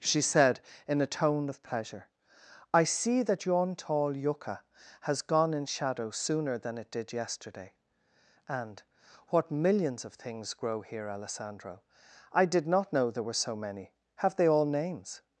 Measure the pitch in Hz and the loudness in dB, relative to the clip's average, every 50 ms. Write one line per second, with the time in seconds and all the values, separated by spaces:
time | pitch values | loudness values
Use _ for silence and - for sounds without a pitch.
0 | - - - 151 143 - - 156 139 127 117 - _ - - - - - 147 143 | 0 0 0 2 0 4 6 8 8 8 6 2 _ -20 -20 -16 -4 -2 0 0
1 | 139 135 - - 160 151 147 147 147 139 135 - _ - - 113 110 - - 98 | 0 0 0 0 0 2 2 0 -2 -4 -6 -10 _ -6 -4 -4 -4 -6 -12 -14
2 | - _ _ _ _ _ _ - - - - - - _ - 170 165 - - - | -14 _ _ _ _ _ _ -20 -20 -20 -20 -20 -4 _ 4 4 4 4 0 -2
3 | - 226 247 254 240 220 196 180 - 180 180 175 180 185 180 - - - 156 147 | 0 0 2 2 2 2 0 0 2 2 2 2 2 0 -4 -8 -4 -2 0 0
4 | 147 147 139 139 135 147 147 - - 123 101 - _ _ _ - - - - - | 2 0 -2 0 0 -2 -2 -2 -6 -8 -8 -10 _ _ _ -20 -20 -20 -20 -8
5 | - - 147 - - - 160 156 160 160 156 147 143 135 - - 151 131 127 - | -4 -2 -2 -2 0 2 2 4 4 4 0 -2 -4 -6 -6 -4 -2 -4 -2 -2
6 | 117 110 107 - - - 156 156 156 139 123 113 - 120 113 117 110 _ - 117 | -6 -6 -6 -6 -2 0 0 0 0 -2 -2 -2 -4 -6 -8 -8 -10 _ -6 -6
7 | 113 - - 117 113 - - - - 110 - 101 92 95 _ _ _ _ _ _ | -6 -4 -6 -6 -6 -6 -8 -12 -12 -14 -14 -14 -16 -16 _ _ _ _ _ _
8 | _ _ _ _ _ _ _ _ _ - 143 127 117 110 104 - _ _ _ _ | _ _ _ _ _ _ _ _ _ -8 -6 -6 -6 -8 -14 -18 _ _ _ _
9 | _ - - - _ _ - 165 156 - 151 147 156 185 208 208 175 139 123 113 | _ -20 -20 -20 _ _ 0 0 2 2 -2 2 2 4 4 4 2 0 -4 -6
10 | - 107 - - - 123 113 113 104 98 - _ - 117 110 110 98 - 117 110 | -12 -14 -16 -12 -10 -10 -10 -8 -10 -12 -10 _ -4 -4 -4 -4 -6 -8 -10 -8
11 | 107 104 101 101 104 101 - - 113 104 104 104 - 98 90 104 _ _ _ _ | -8 -8 -8 -8 -8 -10 -10 -10 -10 -10 -10 -12 -14 -14 -14 -16 _ _ _ _
12 | - - - - - _ - 180 190 170 175 175 147 160 175 196 196 - - 139 | -20 -20 -20 -20 -20 _ 2 2 2 4 2 0 2 4 2 2 2 2 2 2
13 | 127 120 113 123 107 113 113 - - 127 113 107 107 104 101 98 92 - _ _ | 2 2 0 -2 -4 -4 -4 -4 -4 -4 -4 -6 -6 -8 -8 -10 -12 -16 _ _
14 | _ _ _ - - 190 190 - 175 165 151 151 151 147 143 143 156 185 175 110 | _ _ _ -2 -2 0 2 4 4 6 6 6 4 2 0 0 -2 -4 -6 -10
15 | 98 - - - _ _ _ _ | -12 -14 -16 -16 _ _ _ _